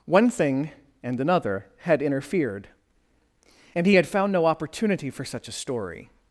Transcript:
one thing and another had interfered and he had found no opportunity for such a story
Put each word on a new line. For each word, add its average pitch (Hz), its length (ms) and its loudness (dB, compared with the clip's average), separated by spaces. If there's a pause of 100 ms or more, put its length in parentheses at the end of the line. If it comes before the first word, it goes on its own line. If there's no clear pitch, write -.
one 208 240 6
thing 147 420 0 (320)
and 123 160 -6
another 135 460 -2 (140)
had 160 220 2
interfered 143 680 -2 (1080)
and 175 120 0
he 202 100 8
had 165 120 6
found 202 260 0
no 170 120 2
opportunity 160 640 -2
for 131 140 -10
such - 220 -10
a 117 40 -14
story 95 580 -8 (220)